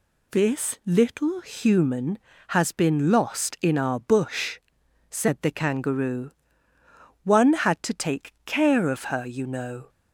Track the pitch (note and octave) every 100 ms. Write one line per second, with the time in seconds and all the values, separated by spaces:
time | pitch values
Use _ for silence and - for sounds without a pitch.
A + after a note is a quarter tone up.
0 | _ _ _ G3 G#3 C#4+ - - - F3+
1 | A#3 - D4+ F#4 - - A3+ G3 C#3+ B2+
2 | C3 G#3 _ - - F#3 E3 - E3 D3+
3 | C#3+ A3+ - - - - F3 D3+ C3+ B2
4 | - A3 - - - - _ _ _ _
5 | _ - - C#3+ D#3+ - D#3 C3+ C3+ C3+
6 | C3 B2 C3 _ _ _ _ _ _ -
7 | - _ F#3+ G#3 B3+ D#4+ G3+ E3 - -
8 | E3 C#3 - _ - - D4+ C4+ D#3+ C3
9 | - B2+ B2 B2 C3 B2+ B2 B2 B2 _
10 | _